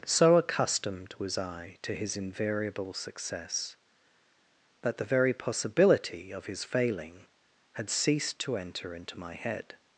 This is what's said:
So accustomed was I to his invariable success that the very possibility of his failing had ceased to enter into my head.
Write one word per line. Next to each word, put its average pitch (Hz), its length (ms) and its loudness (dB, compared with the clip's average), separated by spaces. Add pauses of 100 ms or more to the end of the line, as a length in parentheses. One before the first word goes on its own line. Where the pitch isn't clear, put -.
So 165 320 8
accustomed 101 800 0
was 95 180 -4
I 87 460 -8
to 110 100 -6
his 101 240 -4
invariable 101 760 -4
success - 800 -8 (1040)
that 117 180 -2
the 107 80 -4
very 131 280 4
possibility 110 1000 2
of 95 120 -8
his 95 180 -6
failing 92 640 -2 (460)
had 107 160 -8
ceased - 520 0
to 123 160 -2
enter 90 380 -8
into 87 240 -12
my 87 160 -8
head. 104 400 -6 (240)